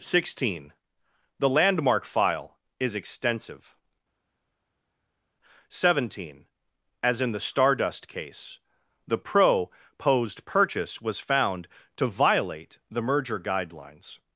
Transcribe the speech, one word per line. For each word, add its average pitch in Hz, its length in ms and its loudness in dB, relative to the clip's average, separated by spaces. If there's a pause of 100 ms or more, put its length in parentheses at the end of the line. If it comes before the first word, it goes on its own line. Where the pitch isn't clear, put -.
Sixteen 98 680 -2 (640)
The 135 120 2
Landmark 147 560 2
file 85 520 0 (220)
is 120 160 -4
extensive. 107 800 -6 (2000)
Seventeen 107 760 0 (600)
As 123 160 2
in 127 100 0
the 104 80 -4
Stardust 127 720 0
case, - 500 -12 (480)
the 113 120 -2
pro 131 520 4 (280)
posed 123 480 0
purchase 107 560 0
was 110 180 -4
found 101 480 0 (300)
to 131 80 2
violate 104 720 0 (120)
the 113 120 -4
merger 127 400 -2
guidelines. 82 800 -8 (160)